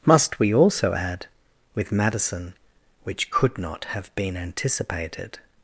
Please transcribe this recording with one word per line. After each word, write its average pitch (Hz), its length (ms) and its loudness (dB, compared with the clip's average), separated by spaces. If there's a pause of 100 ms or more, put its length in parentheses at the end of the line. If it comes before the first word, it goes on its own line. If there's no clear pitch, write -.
Must - 360 4
we 107 140 4
also 127 400 4
add, 90 340 -4 (460)
with 104 180 -2
Madison 101 600 -2 (500)
"which - 280 -8
could - 280 0
not 87 280 -8
have - 300 -10
been 95 200 -2
anticipated"? 85 1040 -6 (240)